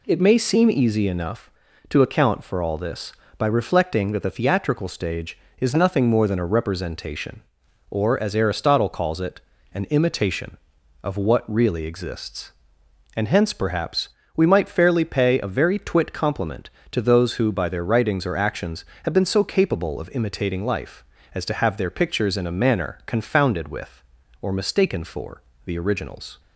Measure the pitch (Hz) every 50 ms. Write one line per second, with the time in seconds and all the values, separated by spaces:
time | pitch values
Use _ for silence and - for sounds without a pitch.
0 | _ - 175 - 180 202 233 233 - - - 226 233 226 - - 127 113 104 110
1 | 101 98 90 87 85 80 - - - _ _ _ _ _ _ _ _ - - 143
2 | 131 - - - 143 117 101 - - - 101 90 87 82 78 78 87 85 - -
3 | - - - _ _ _ - _ 110 107 110 117 117 - 180 180 180 - - 110
4 | 98 101 107 98 - 95 - - 117 131 170 196 - - 127 - 98 90 - -
5 | 90 82 82 85 82 - - _ _ _ _ - 131 123 127 160 175 180 - 143
6 | 127 117 113 110 110 98 98 90 87 85 101 117 - 104 95 87 92 85 80 -
7 | - 80 76 - - - - - _ _ _ _ _ _ _ _ _ _ - 101
8 | 101 113 131 - 107 104 98 110 113 107 101 - - 147 143 135 107 92 - -
9 | 87 78 80 87 90 87 - - _ _ _ _ _ _ - 101 101 - 147 147
10 | 160 170 - - 107 95 - - - - - _ _ _ _ _ _ _ _ _
11 | - 101 92 101 98 104 117 120 - - 104 110 120 107 85 82 80 80 80 90
12 | 90 76 64 - - - - - - - _ _ _ _ _ _ _ _ _ _
13 | _ _ _ 113 110 101 147 202 214 208 - - 98 95 92 87 82 - - -
14 | - - _ _ _ _ _ - 160 165 190 202 - - - - 175 180 170 170
15 | 165 165 - 135 127 127 127 131 - 98 92 123 151 175 202 202 - - - 170
16 | 156 - - - 160 151 143 - 92 80 67 - - - _ _ _ - - 123
17 | 107 123 120 120 123 120 - - 113 107 98 98 90 87 90 87 87 90 110 123
18 | 120 107 98 92 - 92 82 85 101 104 - - - 85 82 - - - - -
19 | - 156 160 190 190 - - 214 202 - - 196 196 - 123 85 85 80 71 -
20 | 82 92 - 127 113 104 - - 107 98 92 92 101 120 117 78 62 - - -
21 | _ _ _ _ - _ - 95 90 - 101 - 117 110 98 101 95 87 - -
22 | 175 165 - - 110 101 90 98 90 85 87 90 117 131 120 90 78 - - -
23 | - - - 113 - - - 147 143 131 104 82 78 76 69 57 50 - - _
24 | _ _ _ _ _ _ - _ - 101 95 95 95 - - - 196 185 - 87
25 | 80 - - - 57 - - - _ _ _ _ _ 95 85 85 85 101 104 98
26 | 92 67 - - - - - _ _ _ _